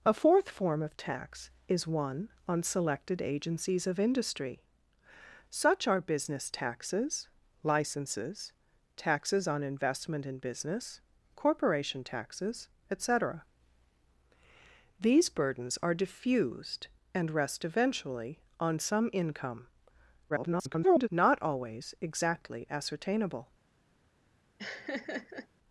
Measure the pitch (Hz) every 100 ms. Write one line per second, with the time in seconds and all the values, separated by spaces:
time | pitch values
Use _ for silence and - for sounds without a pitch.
0 | - 208 311 381 - - 185 151 156 -
1 | - 127 - - - - - 180 160 160
2 | 139 131 214 _ - 170 165 196 165 139
3 | - 180 123 143 160 165 - 180 190 180
4 | 214 262 220 - 131 - _ _ _ _
5 | - - - - _ - 302 381 254 190
6 | - 151 - 139 - - 123 120 - 185
7 | 277 - - _ _ _ 151 151 147 147
8 | 139 - 123 208 - _ _ _ _ -
9 | 170 147 - 196 175 147 139 139 135 131
10 | - 151 139 131 127 120 143 208 - -
11 | _ _ _ - 294 311 269 147 143 135
12 | 123 123 - - 190 233 - _ _ 196
13 | - 240 151 156 - _ _ _ _ _
14 | _ _ _ _ - - - - _ _
15 | 214 285 359 - 135 127 123 - 175 175
16 | 190 - 247 247 135 - - - - -
17 | _ 185 165 156 143 - 170 214 254 -
18 | 147 123 117 156 _ - 165 160 - 214
19 | 226 190 165 147 131 117 123 _ _ _
20 | - _ _ 147 147 175 - 165 180 339
21 | 247 170 202 285 156 135 120 113 - -
22 | 165 - 170 165 - 117 - 147 - 151
23 | - 220 196 135 - _ _ _ _ _
24 | _ _ _ _ _ _ 202 - - 277
25 | - - - 370 - _ _